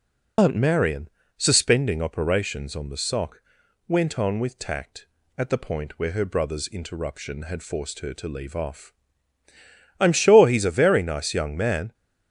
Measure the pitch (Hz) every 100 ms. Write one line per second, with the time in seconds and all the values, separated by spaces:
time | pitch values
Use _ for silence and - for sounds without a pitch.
0 | _ _ _ - 180 104 139 170 90 71
1 | 78 _ _ _ - 135 - 127 135 80
2 | 80 - 80 98 98 76 71 82 71 69
3 | - 120 87 - _ _ _ _ - 175
4 | 165 - 101 104 123 - - 73 65 -
5 | _ _ _ - 127 127 - 78 76 -
6 | 82 101 95 90 76 78 - 87 78 82
7 | 78 - - 71 78 87 - 80 69 -
8 | 73 65 85 69 69 82 76 65 - _
9 | _ _ _ _ _ - - - _ _
10 | 180 160 - 220 143 120 101 85 170 156
11 | 85 76 - 90 76 76 117 85 107 _
12 | _ _ _